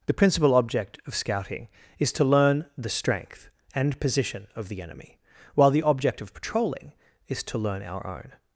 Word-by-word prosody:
The - - +2
principal 165 -9 +5
object 120 -2 +1
of - - -9
scouting 100 +2 -4 0.3
is 145 -4 +2
to - - +3
learn 140 +2 +5
the 125 -6 -7
strength 95 - -3 0.2
and 135 0 0
position 125 -7 -1
of 110 -3 -8
the 95 -1 -8
enemy, 85 -3 -16 0.3
while 140 -1 +7
the 150 +3 +2
object 145 -2 +1
of 105 -3 -12
patrolling - - -3 0.3
is - - -4
to - - -5
learn 100 -2 -4
our 95 +1 -9
own. 95 - -11
130 Hz, 175 wpm, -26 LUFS, 100-140 Hz, 0.3 s, while